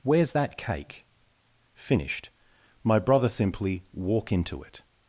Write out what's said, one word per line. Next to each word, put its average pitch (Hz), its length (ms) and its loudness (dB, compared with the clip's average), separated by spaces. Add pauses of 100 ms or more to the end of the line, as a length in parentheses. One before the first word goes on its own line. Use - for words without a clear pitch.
"Where's 156 300 2
that 143 260 -2
cake?" - 480 -8 (680)
"Finished. - 560 -4 (540)
My 110 160 4
brother 123 280 4
simply 95 640 -2
walk 92 400 -2
into 85 300 -2
it." - 200 -20 (260)